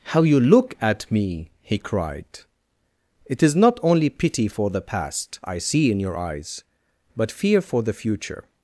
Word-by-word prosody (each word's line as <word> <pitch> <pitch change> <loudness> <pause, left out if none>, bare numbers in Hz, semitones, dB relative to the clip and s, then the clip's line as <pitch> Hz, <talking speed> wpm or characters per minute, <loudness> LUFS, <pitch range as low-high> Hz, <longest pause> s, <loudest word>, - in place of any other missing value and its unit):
"How 160 +1 +2
you 150 -3 +5
look 235 - +5
at 110 -1 -1
me!" 90 -7 -3
he - - -3
cried. - - -6 1.0
"It - - -6
is 155 -2 +5
not 235 +5 +5
only 165 -3 +3
pity 150 -8 -1
for 105 0 -3
the 100 0 -4
past - - -6
I 90 -1 -7
see 145 - +2
in 100 - -2
your 95 -3 -5
eyes, 80 -3 -8 0.5
but 110 0 -2
fear 200 - +2
for 125 -10 -2
the 110 -2 -3
future. 105 -1 -6
110 Hz, 175 wpm, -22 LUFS, 100-160 Hz, 1.0 s, you